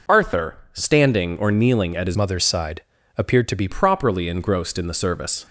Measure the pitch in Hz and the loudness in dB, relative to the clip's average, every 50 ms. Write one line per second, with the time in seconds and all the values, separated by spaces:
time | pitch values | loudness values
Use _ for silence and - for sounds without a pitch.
0 | _ - - 220 185 - - 85 82 78 - - - _ _ - - - 156 147 | _ 4 4 4 4 2 -2 -4 -4 -4 -10 -16 -20 _ _ -6 0 2 4 4
1 | 143 135 117 101 87 87 87 - 104 104 104 104 117 127 127 110 95 85 85 85 | 6 4 4 2 0 -2 -2 0 0 2 2 4 4 4 4 2 0 0 -2 -4
2 | 92 92 85 104 101 92 98 87 - - - 87 80 78 80 - _ _ _ _ | -2 -2 0 0 0 -2 -2 -2 -2 -2 -2 -2 -4 -6 -8 -12 _ _ _ _
3 | _ _ _ - 107 - 127 123 117 - - 101 101 90 - - - 190 190 185 | _ _ _ -6 -2 2 2 2 2 2 -4 -4 -4 -4 -2 0 2 2 2 2
4 | - 120 92 92 87 85 87 90 87 - 98 90 82 - - 95 87 85 82 - | 0 -2 -2 -2 -4 -4 -4 -4 -2 0 -2 -2 -2 -4 -6 -6 -6 -4 -4 -2
5 | - 92 87 76 - - - - - _ | -2 -2 -4 -4 -4 -6 -6 -6 -8 _